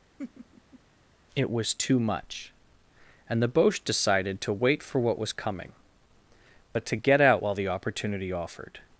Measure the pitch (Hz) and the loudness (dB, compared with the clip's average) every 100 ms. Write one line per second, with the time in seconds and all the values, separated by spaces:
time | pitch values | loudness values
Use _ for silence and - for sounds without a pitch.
0 | _ _ 277 - - _ _ - _ _ | _ _ -16 -16 -20 _ _ -20 _ _
1 | _ _ _ - 127 117 107 - - 127 | _ _ _ -2 -2 -2 -4 -4 0 2
2 | 113 82 - - - _ _ _ _ _ | 2 -2 -6 -14 -14 _ _ _ _ _
3 | - _ - 117 120 160 208 - - 107 | -20 _ -4 0 2 4 4 2 -4 0
4 | - 95 95 98 - 104 123 147 - 135 | 2 2 0 -4 -4 0 2 0 -2 0
5 | 120 98 110 - 113 92 - - _ _ | 0 -2 -4 -4 -6 -6 -12 -20 _ _
6 | _ _ _ _ _ _ _ 113 - 110 | _ _ _ _ _ _ _ -8 -4 -2
7 | 131 143 143 104 104 101 95 92 - - | 4 6 6 4 2 -2 -2 -2 -4 -6
8 | 113 101 92 87 85 - - - - | -6 -4 -4 -6 -6 -12 -16 -18 -20